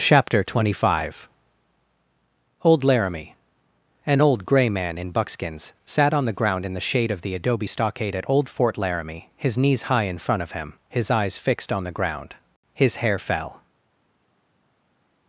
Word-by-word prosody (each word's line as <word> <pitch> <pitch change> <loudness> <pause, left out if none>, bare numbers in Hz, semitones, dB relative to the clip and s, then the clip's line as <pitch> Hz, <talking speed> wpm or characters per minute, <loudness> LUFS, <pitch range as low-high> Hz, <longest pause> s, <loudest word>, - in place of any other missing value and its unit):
CHAPTER - - +6
twenty 105 -3 +1
five - - -6 1.3
OLD 165 -4 +6
LARAMIE 95 - +1 0.7
An 140 -1 +4
old 135 -10 +4
gray 135 -2 +5
man 90 -6 -3
in 90 0 -8
buckskins 80 -3 -3
sat 145 -1 +3
on 145 -3 +1
the 115 - -1
ground 95 -2 -1
in 95 - -6
the 90 - -6
shade 115 +2 +1
of 100 -5 -5
the 95 0 -5
adobe 110 +4 -1
stockade 110 0 -2
at 95 - -6
old 135 0 +3
Fort 120 -3 0
Laramie, 85 -4 -5
his 130 -5 -2
knees 135 -1 +3
high 120 -5 +1
in 90 -2 -4
front - - -1
of - - -8
him, - - -8
his 120 -4 -1
eyes 100 -4 +1
fixed - - -1
on 100 - -2
the 90 - -7
ground. - - -5 0.4
His - - +2
hair - - +2
fell - - -5
105 Hz, 165 wpm, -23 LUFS, 90-130 Hz, 1.3 s, CHAPTER